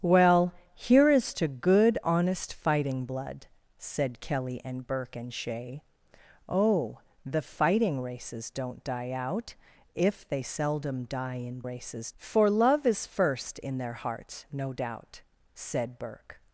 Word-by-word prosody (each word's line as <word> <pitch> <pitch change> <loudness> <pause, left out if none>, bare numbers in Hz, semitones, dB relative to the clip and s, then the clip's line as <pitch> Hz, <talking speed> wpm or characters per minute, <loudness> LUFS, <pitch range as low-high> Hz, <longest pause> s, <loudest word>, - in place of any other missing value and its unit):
"Well, 180 -1 +7 0.2
here 270 +9 +7
is 275 -5 +4
to 165 - +1
good 190 - +5
honest 175 +2 +1
fighting 140 -4 0
blood!" 130 - -8 0.3
Said 130 -5 -3
Kelly 130 -3 -4
and 130 -1 -8
Burke 130 -2 -4
and 120 0 -9
Shea. 125 +5 -6 0.7
"Oh, 195 -2 +2 0.3
the 155 +4 -1
fighting 190 - +2
races 125 -2 -8
don't 125 -2 -7
die 125 -1 -5
out, 130 - -4 0.4
If 195 +4 0
they 140 -3 -3
seldom 145 -2 -3
die 130 0 -5
in 125 0 -8
races, 125 -2 -8
For 215 -2 +4
love 250 +8 +4
is 230 -5 +2
first 140 -10 -1
in 135 -1 -6
their 120 -2 -5
hearts, 115 -1 -8
no 135 -1 -5
doubt," 120 -3 -8 0.3
Said 120 0 -5
Burke. - - -13
135 Hz, 140 wpm, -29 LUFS, 125-180 Hz, 0.7 s, Well